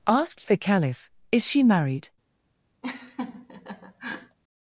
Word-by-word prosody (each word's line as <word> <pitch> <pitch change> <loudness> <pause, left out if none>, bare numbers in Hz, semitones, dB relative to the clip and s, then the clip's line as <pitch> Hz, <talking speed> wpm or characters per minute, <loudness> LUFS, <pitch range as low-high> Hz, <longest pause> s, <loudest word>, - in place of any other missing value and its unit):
Asked 265 +9 +1
the 205 - +4
Caliph, 170 -9 -1 0.2
'Is 235 -2 +3
she 285 -2 +3
married?' 155 - +2
205 Hz, 80 wpm, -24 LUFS, 150-235 Hz, 0.2 s, the